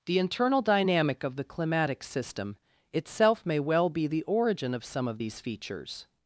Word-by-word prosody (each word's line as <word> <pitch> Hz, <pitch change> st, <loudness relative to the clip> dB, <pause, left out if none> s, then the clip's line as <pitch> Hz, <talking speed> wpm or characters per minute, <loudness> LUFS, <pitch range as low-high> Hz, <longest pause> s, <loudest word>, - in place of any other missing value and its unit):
The 180 Hz, +2 st, +2 dB
internal 245 Hz, +9 st, +2 dB
dynamic 185 Hz, -, +3 dB
of 135 Hz, -2 st, -4 dB
the 140 Hz, -, -5 dB
climatic 160 Hz, -3 st, -1 dB
system 100 Hz, -6 st, -6 dB, 0.3 s
itself 220 Hz, +7 st, +3 dB
may 155 Hz, -3 st, +1 dB
well 160 Hz, +4 st, +3 dB
be 160 Hz, -1 st, -1 dB
the 160 Hz, +1 st, -2 dB
origin 205 Hz, -, 0 dB
of 120 Hz, -3 st, -5 dB
some 130 Hz, 0 st, -4 dB
of 115 Hz, -1 st, -6 dB
these 110 Hz, -1 st, -7 dB
features. 110 Hz, -5 st, -9 dB
160 Hz, 175 wpm, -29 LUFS, 130-185 Hz, 0.3 s, dynamic